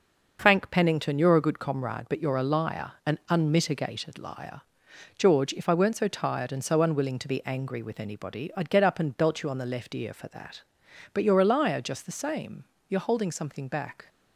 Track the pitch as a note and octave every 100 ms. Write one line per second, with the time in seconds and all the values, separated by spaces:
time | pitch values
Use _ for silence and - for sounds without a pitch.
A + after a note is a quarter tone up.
0 | _ _ _ - G#3 G3 - F#3 E3+ D#3
1 | - C#3+ F3 E3 D3+ - - C3+ B2 A#2
2 | A#2+ D#3+ D#3+ C3 C3 D3+ D#3+ - C3 -
3 | - D3+ - E3+ D#3 E3 - C3+ C3 A2
4 | - - - - - C#3+ _ _ _ -
5 | - - G3 D3 C#3 - F3+ E3+ G3+ A3+
6 | G#3 - C#3 C3 B2 C3+ - D#3 E3 C#3+
7 | C#3 B2+ C#3 C3+ - C3 C3 B2 A2 G#2+
8 | G#2+ G#2 G2 G#2+ D#3+ - E3 G3+ G3 -
9 | D#3 - D#3 D#3 D3+ C3 B2 B2 - B2+
10 | A2+ - - - - - _ _ _ -
11 | - G3+ G#3 F#3+ F#3+ C4 C4+ C#3 A#2+ C3+
12 | - - C#4+ D4+ - - - _ _ F#3+
13 | - A#3 F#3+ - D3 - C3+ D3+ C3+ -
14 | - _ _